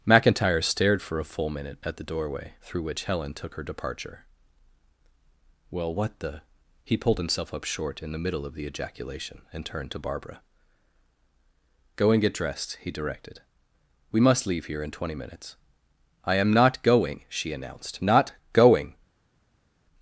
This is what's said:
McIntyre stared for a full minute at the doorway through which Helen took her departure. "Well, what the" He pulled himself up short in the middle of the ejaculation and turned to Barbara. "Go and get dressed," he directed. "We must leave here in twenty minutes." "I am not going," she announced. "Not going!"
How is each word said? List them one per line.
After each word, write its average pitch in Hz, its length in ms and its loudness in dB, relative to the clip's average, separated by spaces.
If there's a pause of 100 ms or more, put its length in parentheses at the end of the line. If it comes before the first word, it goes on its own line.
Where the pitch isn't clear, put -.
McIntyre 104 560 6
stared 98 360 2
for 80 200 -6
a 78 60 -4
full 78 260 -6
minute 71 320 -8
at 85 140 -6
the - 60 -12
doorway 76 580 -6
through 85 220 -6
which 78 200 -6
Helen 78 300 -4
took - 220 -12
her 78 100 -10
departure. - 640 -10 (1500)
"Well, 85 220 -4
what 104 260 -4
the" 76 240 -8 (420)
He 113 120 0
pulled 110 220 0
himself 87 360 -4
up 73 80 -6
short 76 400 -6
in 78 80 -8
the 80 80 -6
middle 82 260 -2
of 71 100 -10
the 73 120 -8
ejaculation 67 760 -10 (100)
and 80 120 -8
turned 71 280 -8
to 76 80 -8
Barbara. 71 420 -8 (1500)
"Go 104 160 4
and 110 100 6
get 101 120 2
dressed," - 480 -6
he 87 100 -6
directed. - 520 -10 (680)
"We 110 80 2
must 123 280 4
leave 87 180 -2
here 76 180 -6
in 76 80 -6
twenty 82 240 -6
minutes." - 400 -14 (680)
"I 92 100 2
am 101 180 4
not 123 300 6
going," 113 460 2
she - 240 -6
announced. 65 500 -10
"Not 113 300 4 (200)
going!" 113 440 6 (1040)